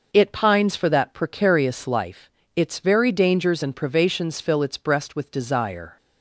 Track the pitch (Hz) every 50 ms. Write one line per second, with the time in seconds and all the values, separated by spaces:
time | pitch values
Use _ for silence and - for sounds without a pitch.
0 | _ _ - 208 202 - - - - 214 202 202 208 202 - - - 165 151 143
1 | 127 - _ - 165 151 - - 208 190 180 156 135 127 123 - - 131 123 113
2 | 95 87 92 - - _ _ _ _ _ _ - 165 - - - - 185 202 220
3 | 240 254 190 175 185 180 185 185 170 180 175 156 151 139 131 - 156 135 127 165
4 | 170 180 - - 175 165 156 - - - 156 147 143 139 - - _ 151 147 147
5 | - - - 151 135 _ - 139 123 117 139 123 117 101 92 85 85 82 - _
6 | _ _ _ _